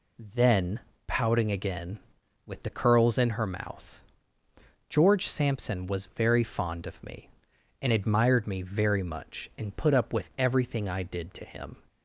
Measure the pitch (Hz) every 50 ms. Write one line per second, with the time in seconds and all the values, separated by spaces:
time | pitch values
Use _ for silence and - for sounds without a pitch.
0 | _ _ _ - 113 101 98 117 120 123 113 98 90 87 98 - - _ _ _
1 | _ - - - 127 113 117 117 110 107 104 95 - 98 90 85 85 87 104 107
2 | - _ _ _ _ _ _ _ _ - 98 - - 110 - - - 123 120 117
3 | 113 120 113 - 123 120 107 113 110 98 90 - - - - - - - - -
4 | - _ _ _ _ _ _ _ _ _ _ - - - _ _ _ _ - 147
5 | 160 196 202 190 - - - - 147 143 139 - - - 101 90 90 92 98 95
6 | - - _ - 113 113 120 120 120 - - - 92 85 82 82 85 90 - -
7 | - - - - - - _ _ _ _ _ _ _ _ _ _ - 127 117 107
8 | 95 113 104 107 117 123 127 120 113 107 98 92 92 92 98 107 107 104 104 98
9 | 92 87 80 76 - - - - - - _ - 117 101 - - - 156 139 131
10 | 113 - - 110 - - _ - 127 127 127 131 127 - - 113 104 95 90 95
11 | 90 95 - 90 82 90 - - - - - - 73 73 - - _ _ _ _